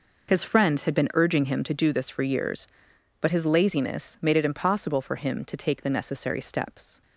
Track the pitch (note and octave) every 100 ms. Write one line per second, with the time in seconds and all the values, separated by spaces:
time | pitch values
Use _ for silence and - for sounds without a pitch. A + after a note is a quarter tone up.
0 | _ _ - F#3 - A3 F#3+ C#3+ - D3
1 | C#3+ - E3+ D#3 C3+ C3 C#3 D3 D#3 C#3
2 | B2+ - C3+ C3 - - - _ _ _
3 | _ _ - E3+ D#3+ E3 G3 D#3 B2+ -
4 | - - D#3+ D#3 D3 C#3+ F#3 G#3 - C#3
5 | - B2+ C3+ B2+ B2+ C#3 - C#3 C#3 C3
6 | - C3+ B2+ - - - - - - -
7 | _